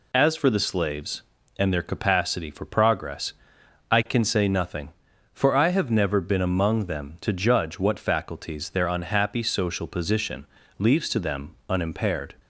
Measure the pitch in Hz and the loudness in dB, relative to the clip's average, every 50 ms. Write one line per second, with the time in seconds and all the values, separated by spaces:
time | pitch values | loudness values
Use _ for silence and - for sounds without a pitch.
0 | _ _ - 127 143 160 156 - - 135 110 101 - - - 90 82 76 73 73 | _ _ 2 4 4 4 2 2 2 4 4 4 0 0 0 0 0 0 -2 -4
1 | 76 - - - _ _ _ _ _ _ _ - 98 95 92 87 85 - 95 - | -6 -8 -12 -12 _ _ _ _ _ _ _ 0 2 2 2 0 0 -2 -6 0
2 | - 101 95 90 87 - - 90 82 76 71 - 80 - - 110 110 113 110 - | 2 2 2 2 0 -2 -4 -6 -6 -8 -10 -10 -12 -2 2 4 4 4 4 2
3 | 78 71 71 69 - - - _ _ _ _ _ _ _ _ _ _ _ 113 117 | -2 -10 -8 -8 -10 -12 -12 _ _ _ _ _ _ _ _ _ _ _ 2 2
4 | 117 - - 123 110 - - 110 101 98 95 92 87 - - 78 71 80 - _ | 2 2 0 0 2 2 2 2 2 4 2 0 0 -2 -6 -10 -10 -10 -16 _
5 | _ _ _ _ _ _ _ - - 139 131 135 156 175 180 196 165 120 113 107 | _ _ _ _ _ _ _ 0 2 2 4 4 2 2 2 0 0 2 2 2
6 | 101 95 101 101 85 95 101 92 92 90 90 95 98 107 113 113 101 87 80 73 | 4 4 2 0 2 2 0 0 2 0 2 2 2 2 2 0 -2 -4 -4 -6
7 | 71 71 80 - - - 98 87 92 113 123 110 85 78 76 - 92 101 107 - | -6 -10 -12 -6 -4 -4 -2 0 2 2 2 2 2 -2 -4 0 0 0 0 0
8 | - - 85 78 - - 85 - - - 78 76 76 - - 95 90 87 87 87 | -2 -2 -2 -2 -2 -6 -12 -10 -8 -10 -8 -8 -10 -4 -2 0 0 0 0 -4
9 | 87 - 107 104 101 - - 120 113 - - - 92 87 85 - 87 78 - 87 | -4 -2 0 0 0 0 -2 -4 -4 -2 -2 -2 -2 -2 -2 -6 -8 -6 -4 -4
10 | 82 85 107 107 - - 67 65 - _ _ _ _ _ _ - 98 117 139 165 | -2 0 -2 -2 -2 -6 -8 -10 -12 _ _ _ _ _ _ 0 2 2 2 2
11 | - - - 110 85 80 71 69 71 80 - _ _ - 98 92 85 82 78 - | 0 -2 -4 -2 -2 -2 -4 -4 -6 -10 -14 _ _ -2 0 0 0 -2 -4 -2
12 | 113 104 87 71 69 - - - _ | -2 -2 -2 -2 -6 -10 -14 -20 _